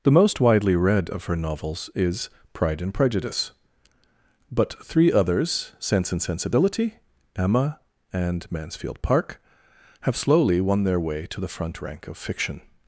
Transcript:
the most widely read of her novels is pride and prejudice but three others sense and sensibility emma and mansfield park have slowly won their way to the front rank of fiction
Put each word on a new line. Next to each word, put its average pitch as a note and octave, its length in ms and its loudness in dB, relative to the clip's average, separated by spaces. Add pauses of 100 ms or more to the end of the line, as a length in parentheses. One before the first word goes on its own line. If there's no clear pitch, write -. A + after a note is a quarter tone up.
the C#3 80 6
most F#3+ 300 6
widely G#2 340 6
read F#2 360 2
of - 160 -8
her F2 100 -2
novels D#2+ 580 -6
is F2 360 -2 (240)
pride D#2+ 280 -2
and F#2 120 -4
prejudice - 580 -2 (960)
but - 320 -2
three E3 300 2
others G2+ 680 0
sense - 360 -2
and E2+ 100 -4
sensibility D3+ 760 -2 (360)
emma B2 460 0 (320)
and F2 360 -4
mansfield D#2+ 520 -8
park - 420 -2 (600)
have B2+ 120 -2
slowly C3+ 460 2
won G2 240 2
their F#2 160 2
way D#2 260 -4
to - 140 -10
the F2+ 120 -6
front E2 280 -8
rank - 260 -10
of F#2 100 -12
fiction - 440 -8 (280)